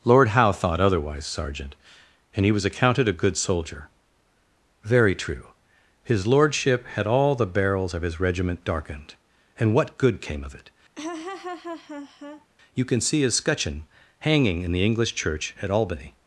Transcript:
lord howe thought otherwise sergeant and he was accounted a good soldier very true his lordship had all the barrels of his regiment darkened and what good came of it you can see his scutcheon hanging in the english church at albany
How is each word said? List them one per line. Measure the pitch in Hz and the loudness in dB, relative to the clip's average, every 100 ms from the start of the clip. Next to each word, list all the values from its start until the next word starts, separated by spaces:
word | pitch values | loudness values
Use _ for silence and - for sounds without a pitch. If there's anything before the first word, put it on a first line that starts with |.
lord | 117 127 123 | 6 6 6
howe | 117 110 | 4 4
thought | 95 90 82 | 2 -2 2
otherwise | 98 90 73 73 78 | 2 2 -2 -8 -8
sergeant | - 76 71 69 - - - _ _ _ | -8 -8 -8 -12 -16 -20 -20 _ _ _
and | - | 0
he | 98 | 2
was | 104 | 2
accounted | 95 - 127 123 113 | -2 2 2 4 0
a | |
good | 87 101 87 | 2 -2 0
soldier | - 87 82 73 - _ _ _ _ _ _ _ _ _ | -2 -2 -4 -14 -18 _ _ _ _ _ _ _ _ _
very | 107 123 107 | 2 4 4
true | 90 - 67 - _ _ _ _ _ | 0 -6 -8 -12 _ _ _ _ _
his | - 110 | -2 0
lordship | 98 135 151 - 139 127 - | 4 4 4 2 0 -2 -2
had | - | -4
all | 104 127 143 | 0 2 2
the | 131 | 2
barrels | 104 92 98 98 92 | 0 0 0 0 -2
of | 85 | -4
his | 85 80 | -6 -2
regiment | 92 90 90 90 | -2 0 -2 -2
darkened | - 82 - 73 76 - _ _ _ - | -4 -6 -6 -14 -16 -20 _ _ _ -2
and | 110 | 2
what | 117 160 - | 2 -2 0
good | 127 98 | 0 0
came | - 73 | -8 -10
of | 69 | -10
it | - - _ _ - 311 330 339 381 359 330 339 330 - 294 277 _ 285 302 _ _ _ | -16 -20 _ _ -14 -12 -10 -12 -12 -12 -12 -12 -14 -14 -16 -16 _ -20 -20 _ _ _
you | - | -6
can | 127 120 | -2 0
see | - 156 | 0 0
his | 131 | 0
scutcheon | - - 151 - 73 76 _ _ _ | 0 -2 -2 -4 -8 -14 _ _ _
hanging | 156 156 120 85 | 0 2 2 0
in | 90 | 0
the | 90 | 2
english | 104 113 113 | 2 2 0
church | - 87 76 - - | -2 -4 -4 -8 -8
at | 95 | -2
albany | 101 101 80 71 _ | 0 0 -6 -10 _